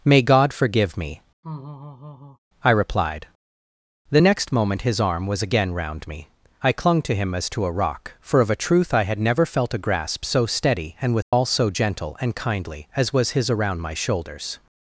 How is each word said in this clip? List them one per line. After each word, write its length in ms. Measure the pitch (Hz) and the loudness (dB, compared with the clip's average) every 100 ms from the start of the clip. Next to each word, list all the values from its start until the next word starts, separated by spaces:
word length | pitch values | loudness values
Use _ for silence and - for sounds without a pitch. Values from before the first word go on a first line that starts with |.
"May 200 | 143 139 | 6 4
God 280 | 127 135 139 | 6 4 4
forgive 460 | - 123 107 98 - | 2 2 2 0 -2
me," 240 | 76 - _ _ 165 151 139 143 147 131 147 135 143 - _ _ | -8 -10 _ _ -12 -12 -12 -16 -18 -18 -18 -18 -20 -20 _ _
I 60 | 127 | 4
replied. 580 | 107 98 104 82 78 - _ _ _ _ _ _ _ _ | 4 2 0 -2 -4 -14 _ _ _ _ _ _ _ _
The 120 | 147 | 4
next 320 | 180 202 - | 6 4 0
moment 300 | 127 101 95 | 0 2 0
his 180 | 123 107 | -2 0
arm 260 | 98 85 98 | 0 -2 -2
was 160 | 101 | -2
again 300 | 101 113 92 | 0 0 0
round 340 | 87 80 78 78 | -4 -6 -8 -10
me. 240 | 78 - _ _ _ | -12 -14 _ _ _
I 80 | 131 | -2
clung 320 | - 175 170 | 0 2 2
to 120 | - | 0
him 200 | 104 98 | -2 -2
as 160 | 90 - | -4 -4
to 140 | - | -4
a 80 | 92 | -2
rock, 400 | 87 85 67 - - | 0 -2 -4 -16 -20
for 200 | - 139 | 0 2
of 100 | 107 | 4
a 60 | 107 | 0
truth 380 | - 175 175 | 2 2 4
I 80 | 120 | 0
had 160 | 98 107 | 0 0
never 260 | 110 120 | 0 2
felt 300 | 165 165 170 | 2 0 -2
a 40 | 110 | -2
grasp 460 | 104 90 80 - | -2 -2 -4 -8
so 220 | - 135 117 | -2 0 0
steady 480 | - 139 110 80 - | 0 0 -2 -4 -4
and 140 | 127 113 | -2 0
withal 280 | - 123 | 2 0
so 280 | 127 - 110 | 0 0 0
gentle 460 | 92 107 92 80 - | 0 -2 -2 -8 -4
and 140 | 127 | -6
kindly, 520 | - 120 101 85 76 - | -4 -4 -4 -6 -10 -8
as 180 | - 131 | -4 0
was 180 | 135 117 | 0 0
his 180 | 143 117 | -2 0
around 320 | 110 104 87 | 0 0 -2
my 140 | 82 | -6
shoulders. 640 | 80 - 98 78 71 - - _ _ | -6 -2 -2 -4 -12 -12 -14 _ _